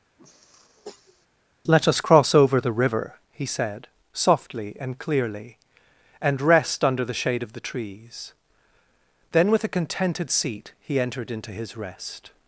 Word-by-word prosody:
"Let 160 -1 +5
us - - +3
cross 155 -5 +6
over 135 -3 +6
the 120 -1 -3
river," 120 -1 -1 0.2
he - - -7
said, - - -5 0.2
softly 105 -2 0
and 130 -2 -8
clearly, 120 -7 -4 0.6
"and 140 -2 0
rest 165 0 +4
under 130 -2 +1
the 125 -1 -6
shade 120 -1 -1
of 115 -1 -10
the 120 - -11
trees." 115 -1 -10 1.0
Then 170 +5 +4
with 220 0 +2
a - - -1
contented 175 -1 -3
seat 110 -7 -1
he 140 -4 -2
entered 125 -1 -5
into 110 -2 -8
his 110 +1 -9
rest. 105 -5 -11
125 Hz, 140 wpm, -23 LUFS, 115-150 Hz, 1.0 s, cross